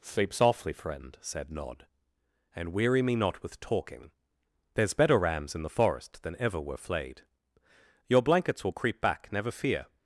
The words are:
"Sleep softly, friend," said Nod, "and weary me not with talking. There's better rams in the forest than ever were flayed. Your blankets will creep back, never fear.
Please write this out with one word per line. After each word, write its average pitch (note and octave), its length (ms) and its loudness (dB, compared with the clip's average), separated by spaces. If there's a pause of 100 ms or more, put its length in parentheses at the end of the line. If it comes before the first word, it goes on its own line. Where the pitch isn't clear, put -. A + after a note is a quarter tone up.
"Sleep - 320 -2
softly, A#2+ 400 2
friend," C2+ 480 -10
said D2 300 -8
Nod, C#2+ 340 -8 (680)
"and E2+ 180 -6
weary A#2+ 280 2
me B2+ 140 2
not G#2 280 0
with - 160 -10
talking. C2+ 520 -4 (640)
There's G#2+ 200 0
better D3+ 240 6
rams D#2+ 380 0
in D#2+ 80 -4
the D#2 60 -6
forest - 540 0
than E2+ 140 -6
ever G#2 220 -2
were C#2+ 180 -6
flayed. C#2+ 440 -6 (880)
Your B2+ 140 6
blankets E3 420 2
will F#2 100 -2
creep - 260 -2
back, - 320 0
never G#2 200 -2
fear. G2+ 340 -2 (200)